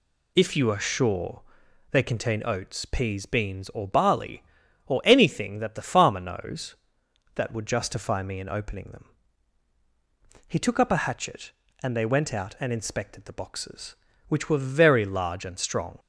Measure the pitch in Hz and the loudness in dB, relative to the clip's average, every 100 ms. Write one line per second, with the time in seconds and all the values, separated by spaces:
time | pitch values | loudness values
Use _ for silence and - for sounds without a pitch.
0 | _ _ _ - 180 156 120 101 - - | _ _ _ 2 2 2 0 0 -4 0
1 | 123 92 87 - - - _ _ _ 139 | 0 0 -6 -10 -20 -20 _ _ _ 0
2 | 123 117 120 107 117 95 95 - - - | 0 -4 -2 -2 -2 -6 -6 -12 -4 -2
3 | 120 101 98 127 101 95 95 113 98 143 | -2 -4 -2 -2 -2 -6 -10 -8 0 2
4 | 196 165 - 55 _ _ _ _ - 131 | 2 2 -4 -14 _ _ _ _ -4 0
5 | - 269 180 - 101 104 110 - - 185 | 6 8 8 2 -8 -6 -8 -8 2 6
6 | 160 95 90 92 - 156 - - _ _ | 6 4 -6 -8 -10 -10 -12 -16 _ _
7 | _ _ _ - 107 113 107 120 - 117 | _ _ _ -6 -4 -4 -2 -2 -2 -6
8 | - 98 95 95 95 104 104 101 - - | -2 -2 -2 -6 -4 -6 -4 -10 -12 -18
9 | - _ _ _ _ _ _ _ _ _ | -20 _ _ _ _ _ _ _ _ _
10 | _ _ _ - _ 160 - - - 180 | _ _ _ -20 _ -2 0 2 2 2
11 | - - - - - _ _ _ 131 117 | 0 -4 -10 -12 -18 _ _ _ -4 0
12 | 113 139 151 107 95 - 131 117 - - | 2 2 0 -4 -6 -6 -4 -4 -4 -6
13 | 101 - - - 92 - - - - - | -8 -14 -14 -12 -10 -10 -12 -12 -18 -18
14 | _ _ - 151 - 151 131 139 165 127 | _ _ -4 -4 0 -2 0 6 8 8
15 | 101 95 87 90 95 87 - 113 87 - | 2 -2 -2 -4 -10 -6 -4 -4 -4 -12